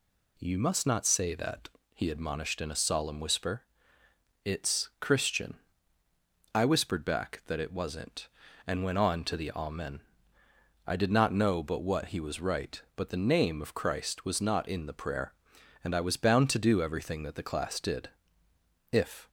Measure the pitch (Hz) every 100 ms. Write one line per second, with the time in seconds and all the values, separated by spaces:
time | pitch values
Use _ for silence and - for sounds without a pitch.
0 | _ _ _ _ 87 92 135 190 139 113
1 | - - 90 80 - - - _ _ -
2 | 87 76 78 73 76 - 80 76 - 80
3 | 76 76 78 - - 117 _ _ _ _
4 | _ _ _ _ 101 95 - - - _
5 | - 135 - - - - _ _ _ _
6 | _ _ _ _ _ 110 123 156 - 85
7 | 80 67 - - - 80 80 90 82 80
8 | - - - _ - - - 92 92 92
9 | 104 85 80 80 78 - 78 80 76 71
10 | _ _ _ _ _ _ _ _ - 90
11 | 95 110 110 95 104 85 76 76 90 92
12 | - 92 76 73 92 80 - - - -
13 | 95 92 104 170 101 76 73 - - 73
14 | - - 92 87 104 98 - 92 76 -
15 | 73 67 67 _ _ - - - 92 87
16 | 87 - 113 120 135 117 107 101 80 80
17 | - 78 76 - - 76 69 - - 64
18 | - _ _ _ _ _ _ _ _ 113
19 | - - -